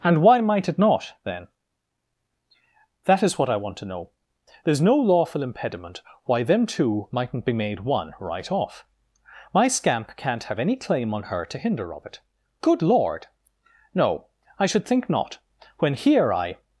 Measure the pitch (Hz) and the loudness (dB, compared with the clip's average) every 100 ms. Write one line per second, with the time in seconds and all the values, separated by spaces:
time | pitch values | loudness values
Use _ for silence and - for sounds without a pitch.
0 | 175 165 190 247 214 208 180 175 214 139 | 4 6 6 6 4 0 -2 2 2 2
1 | - - - 90 90 _ _ _ _ _ | -4 -12 -10 -10 -12 _ _ _ _ _
2 | _ _ _ _ _ _ _ _ _ _ | _ _ _ _ _ _ _ _ _ _
3 | - 190 202 - 131 107 101 95 101 90 | 0 2 2 0 -2 -2 -4 -10 -10 -10
4 | 87 _ _ _ _ _ - 147 180 294 | -12 _ _ _ _ _ -2 2 4 4
5 | 226 175 160 147 131 - 117 104 87 90 | 4 2 2 -4 -8 -6 -8 -8 -14 -18
6 | - - - 120 120 208 233 - 131 104 | -20 -16 -2 -2 2 2 2 0 0 0
7 | 101 123 127 123 131 117 107 101 113 127 | -4 -6 -4 -4 -2 -2 -4 -4 -4 -4
8 | 80 - 92 87 - 190 90 - _ _ | -4 -10 -8 -8 -4 -4 -4 -10 _ _
9 | _ _ _ - - 185 254 - 170 117 | _ _ _ -20 -2 2 2 2 0 -2
10 | 110 - 135 117 - 104 151 254 - 156 | -6 -6 -4 -4 -6 -2 -2 -2 -2 -2
11 | 113 107 101 90 82 - 233 165 87 76 | 0 -4 -4 -6 -6 -6 -4 -4 -6 -10
12 | - - _ _ _ _ 320 339 160 127 | -16 -20 _ _ _ _ 0 2 2 2
13 | 85 76 - _ _ _ _ _ _ 190 | 2 -4 -12 _ _ _ _ _ _ 0
14 | 120 78 _ _ _ - 196 208 - 254 | 0 0 _ _ _ -4 0 0 0 -2
15 | - 135 - - _ _ - _ 151 135 | 0 -2 -2 -10 _ _ -20 _ -2 2
16 | 277 294 131 90 87 - _ _ | 4 4 4 0 -4 -8 _ _